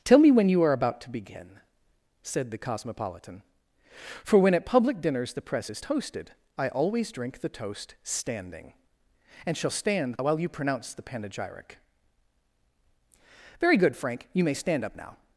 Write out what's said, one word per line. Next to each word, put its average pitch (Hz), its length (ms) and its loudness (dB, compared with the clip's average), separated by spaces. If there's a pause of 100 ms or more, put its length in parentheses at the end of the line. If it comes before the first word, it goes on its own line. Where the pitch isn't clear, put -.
"Tell 254 140 8
me 302 140 10
when 220 180 6
you 180 140 4
are 151 100 4
about 123 280 0
to 123 100 -16
begin," 95 480 -14 (640)
said 135 260 -6
the 110 80 -8
cosmopolitan, 104 880 -8 (800)
"for, 214 160 6
when 185 160 6
at 170 100 0
public 247 340 2
dinners 135 340 -2
the 151 100 -10
press - 260 -6
is 107 160 -12
toasted, 220 520 -6 (260)
I 135 100 -2
always 202 440 -2
drink 123 280 -10
the 160 80 -6
toast - 560 -10
standing, 90 680 -8 (720)
and 170 100 -2
shall 143 140 -2
stand 151 500 -4
while 147 180 0
you 170 120 -4
pronounce 139 440 -6
the - 80 -14
panegyric." 104 760 -12 (1800)
"Very 339 160 6
good, 170 180 4
Frank; 123 380 -6
you 185 100 2
may 147 100 2
stand 143 300 -2
up 95 140 -10
now." 82 220 -16 (200)